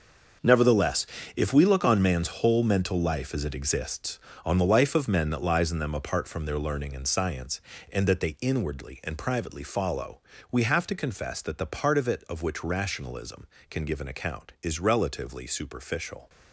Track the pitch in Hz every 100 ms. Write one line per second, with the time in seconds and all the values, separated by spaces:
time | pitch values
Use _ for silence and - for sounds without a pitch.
0 | _ _ _ _ - 123 120 107 80 -
1 | - - - - 104 135 190 190 123 107
2 | 95 87 85 - 117 117 117 98 90 90
3 | 85 78 69 76 73 69 69 69 - -
4 | - - - - 87 92 90 110 139 160
5 | 127 90 78 76 87 82 82 82 76 73
6 | - 90 - 82 76 73 76 73 71 67
7 | 65 - 92 67 64 - - - - 98
8 | 98 90 82 71 127 135 85 67 - 67
9 | - 78 - 123 92 71 71 110 92 69
10 | 64 - _ - - 123 117 156 - 190
11 | 139 98 62 - - 78 73 - 143 147
12 | 123 - - 82 82 - 82 90 95 -
13 | 65 62 60 - - - _ - 76 71
14 | 67 64 85 57 - _ 85 80 98 117
15 | 78 - 62 64 64 - 71 - - 82
16 | - - - _ _